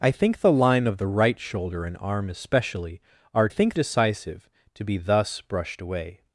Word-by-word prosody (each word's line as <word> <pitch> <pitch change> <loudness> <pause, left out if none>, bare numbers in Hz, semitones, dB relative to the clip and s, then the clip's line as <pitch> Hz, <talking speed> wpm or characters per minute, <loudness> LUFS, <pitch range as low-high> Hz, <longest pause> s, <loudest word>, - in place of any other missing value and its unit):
I 130 - +6
think 205 - +1
the 195 - +6
line 125 -3 +5
of 105 -4 -1
the 95 - -3
right 110 +4 +2
shoulder 90 -1 -6
and 85 +1 -8
arm 100 0 -4
especially 90 -5 -2 0.3
are 110 -1 +5
think 205 - +1
decisive 115 - -1 0.3
to 105 - -9
be 100 -2 -2
thus 105 +3 +1
brushed - - -6
away. 90 +1 -8
105 Hz, 180 wpm, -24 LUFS, 90-125 Hz, 0.3 s, I